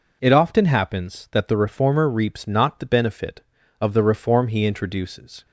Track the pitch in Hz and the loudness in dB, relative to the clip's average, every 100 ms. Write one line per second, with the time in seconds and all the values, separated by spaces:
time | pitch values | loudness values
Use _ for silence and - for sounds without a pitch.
0 | _ _ 127 139 170 220 190 123 95 95 | _ _ 4 4 4 2 2 0 -2 -6
1 | 90 - - 107 - 107 101 - 135 147 | -8 -14 -4 -4 0 -2 -2 0 0 2
2 | 156 113 107 - - 104 139 _ 131 120 | 0 0 -4 -6 -4 0 0 _ -2 0
3 | 117 - - - _ _ _ _ 107 110 | 0 -6 -12 -12 _ _ _ _ -2 2
4 | 107 110 - 120 123 107 104 98 98 98 | 2 0 0 0 0 -2 -2 -4 -6 -6
5 | 92 - - - _ | -8 -12 -20 -20 _